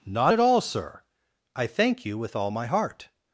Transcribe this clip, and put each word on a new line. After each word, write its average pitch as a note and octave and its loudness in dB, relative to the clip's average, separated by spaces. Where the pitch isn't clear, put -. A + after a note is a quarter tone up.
"Not A#2+ 2
at A3 2
all, A#3+ 6
sir. - -8
I B2 -2
thank A#3 0
you G#2 -6
with A2+ -6
all G2+ 0
my A2 -4
heart. F3+ -4